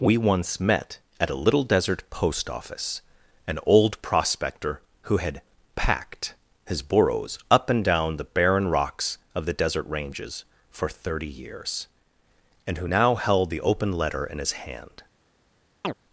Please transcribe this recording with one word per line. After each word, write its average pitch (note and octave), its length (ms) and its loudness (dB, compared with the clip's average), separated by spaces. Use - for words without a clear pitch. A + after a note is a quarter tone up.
We G#2+ 140 6
once G2 420 2
met F#2+ 380 0
at - 100 0
a C#2 60 -2
little A#2 280 2
desert F#2+ 460 2
post - 400 -2
office - 520 -10
an D#2 220 -6
old G#2+ 340 6
prospector D2+ 800 -2
who G#2 160 0
had E2 260 -4
''packed" - 560 -2
his D#2 160 -6
burros C#2 560 2
up B2 180 4
and A#2 160 0
down D#2+ 320 2
the D2 60 -8
barren F#2 460 2
rocks C#2+ 500 -2
of E2+ 100 -2
the E2 80 -2
desert E2 340 -2
ranges D2+ 560 -8
for - 180 -4
thirty D#2+ 380 -6
years C2 580 -12
and F2 140 -6
who F2 80 -6
now A2+ 300 4
held F#2+ 360 2
the D#2+ 120 -4
open G2+ 360 0
letter D2+ 260 -2
in - 140 -8
his C#2+ 140 -4
hand. - 500 -14